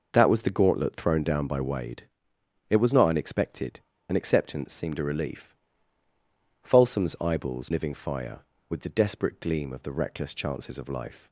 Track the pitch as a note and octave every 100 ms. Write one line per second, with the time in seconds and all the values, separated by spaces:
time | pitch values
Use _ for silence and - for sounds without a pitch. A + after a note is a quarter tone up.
0 | _ A#2+ D#2 A2 G2 F#2+ F#2+ - C#2 -
1 | E2+ D#2+ D2+ D2 C#2 C#2 C2+ C2+ A#1 A#1+
2 | - _ _ _ _ _ _ G#2+ A#2 C3+
3 | F2 D#2+ - - F2+ - B1 - _ _
4 | - F#2 - A2 - D2+ C2 - E2 D2+
5 | D2 D2+ D2+ - - _ _ _ _ _
6 | _ _ _ _ _ _ - B2+ A#2+ -
7 | F2 - E2 D#2+ C#2+ B1+ B1+ D#2+ D#2 C#2
8 | - C#2 A#1+ A1 _ _ _ D#2+ D#2 -
9 | G#2 - - - E2+ D#2+ C#2 C2 D2 C#2
10 | D2+ - C#2+ - D#2+ C2+ - B1+ C2 C2
11 | A1+ - -